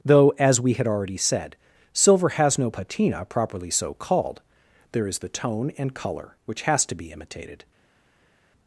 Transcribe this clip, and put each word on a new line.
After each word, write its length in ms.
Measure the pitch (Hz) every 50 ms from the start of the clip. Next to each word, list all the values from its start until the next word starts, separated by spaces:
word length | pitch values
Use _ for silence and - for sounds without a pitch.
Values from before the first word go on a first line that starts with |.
| _
Though, 300 | - 147 143 139 143 - -
as 220 | 139 135 131 117
we 120 | 123 127 117
had 140 | - 120
already 300 | 113 104 104 98 95 95
said, 380 | 90 - - 135 101 78 76 - _ _ _ _ _ _ _ _
silver 360 | - - 202 196 185 180 143
has 300 | - - 151 143 135 -
no 120 | 131 113
patina 560 | - - 98 - - - 214 175 - 71 101
properly 460 | _ - 120 113 - - 92 90 85
so 240 | - - - 71 73
called, 460 | _ - - - 175 98 - - - _ _ _ _ _ _ _ _ _ _ -
there 140 | 120 107
is 120 | 98 92 -
the 100 | - 90
tone 420 | - - - 123 110 107 127 151 -
and 180 | - 139 135 127
colour 420 | - - 104 82 73 78 - _ _ _
which 180 | - 110 - -
has 220 | - 151 135 -
to 80 | - 98
be 160 | 85 90 80
imitated. 540 | - - - _ - - - - 82 - - _ _ _ _ _ _ _ _ _ _ _ _ _ _ _ _ _ _ _ _